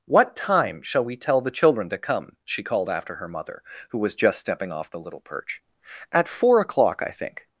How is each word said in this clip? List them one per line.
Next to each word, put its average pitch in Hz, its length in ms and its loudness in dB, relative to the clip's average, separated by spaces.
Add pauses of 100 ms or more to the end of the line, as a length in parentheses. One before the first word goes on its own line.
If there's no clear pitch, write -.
What 240 300 4
time 120 460 0
shall 131 240 -2
we 123 100 -6
tell 131 260 0
the 127 100 -4
children 117 380 2
to 95 80 -4
come?" 104 460 -6
she - 200 -6
called 98 260 -2
after 85 260 -6
her 87 120 -12
mother, 82 360 -10 (280)
who 123 60 -4
was 104 180 -2
just - 240 4
stepping 92 320 -4
off 78 180 -8
the 85 100 -12
little 82 220 -14
perch. - 400 -10 (500)
"At 170 160 4
four 240 320 4
o'clock, 123 460 2
I - 60 -6
think." - 360 -12 (120)